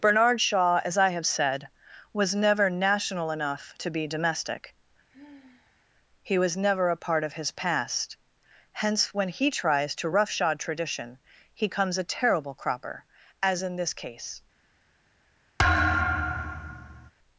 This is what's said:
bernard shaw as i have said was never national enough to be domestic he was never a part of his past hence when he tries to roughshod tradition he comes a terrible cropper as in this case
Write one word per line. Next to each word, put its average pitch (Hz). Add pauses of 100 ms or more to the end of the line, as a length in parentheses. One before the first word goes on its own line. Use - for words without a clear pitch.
bernard 220
shaw 180
as 180
i 190
have 170
said 139 (420)
was 196
never 202
national 185
enough 147
to 170
be 156
domestic 156 (1500)
he 185
was 180
never 190
a 170
part 160
of 151
his 156
past - (540)
hence 214
when 196
he -
tries 147
to 165
roughshod 175
tradition 143 (360)
he 214
comes 185
a 180
terrible 151
cropper - (360)
as 190
in 180
this 175
case - (3000)